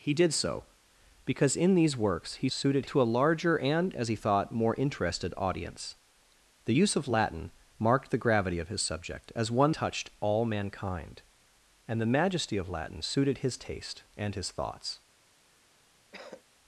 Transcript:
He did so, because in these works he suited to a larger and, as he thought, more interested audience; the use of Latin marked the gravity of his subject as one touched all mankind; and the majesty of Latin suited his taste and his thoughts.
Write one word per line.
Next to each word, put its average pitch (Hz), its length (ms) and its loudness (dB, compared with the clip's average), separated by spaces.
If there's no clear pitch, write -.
He 147 140 0
did 165 180 6
so, - 320 -2
because 135 300 2
in 185 200 4
these 160 200 4
works 101 460 -2
he 135 80 0
suited 139 400 0
to 139 160 2
a 113 100 4
larger 160 460 2
and, 160 340 0
as 120 140 -4
he 113 80 0
thought, 101 380 2
more 113 240 2
interested 92 600 -2
audience; 87 600 -6
the 113 120 2
use 190 200 4
of 156 140 -2
Latin 95 440 0
marked 117 320 2
the 127 100 0
gravity 95 380 2
of 82 100 -6
his 104 140 -6
subject - 520 -8
as 113 160 -2
one 139 220 4
touched - 380 -4
all 104 240 2
mankind; 101 760 -6
and 113 140 -2
the 113 100 2
majesty 156 460 0
of 90 100 -4
Latin 80 320 -8
suited 139 380 0
his 127 200 -4
taste - 440 -12
and 101 160 -2
his 92 160 -6
thoughts. - 520 -8